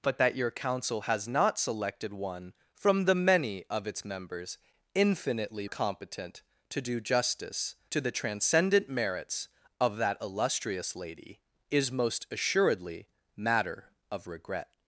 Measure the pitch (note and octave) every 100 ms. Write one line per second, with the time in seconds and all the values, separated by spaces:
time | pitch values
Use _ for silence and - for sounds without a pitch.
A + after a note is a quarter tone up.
0 | C#3 B2 B2+ C3+ A#2+ - C3 B2+ - A2
1 | G#2+ A2 G#2 C3+ G3+ - - A2 G2+ -
2 | G#2+ G2+ G2 F2+ F2+ _ _ _ G3+ G3
3 | F#3 F3+ F3+ F#3 B2 G2 - G#2+ G#2 -
4 | G#2 F#2+ F2+ F2 F2+ - _ _ _ F#3+
5 | G3+ F#3+ - A#2 G#2+ G#2+ G2+ - A2 F#2+
6 | G2 - F2+ - _ _ _ C#3+ B2 A#2+
7 | G#2+ B2 - - E2+ - - - _ D3
8 | B2+ - A#2 G#2 - D#3+ F#3 G3 - C3
9 | G#2 F2+ - - - _ _ _ B2 G#2
10 | G#2+ G2+ G#2 F#2+ B2+ - A#2 F#2 - F2+
11 | F2 D#2+ - G2 _ _ _ C#3+ C3 B2+
12 | A#2+ - - A2 - F#3+ F#3+ G2+ F2 E2+
13 | G2 _ _ - A2 A#2 F2+ - - _
14 | _ G2 F2 E2 - F#2 - _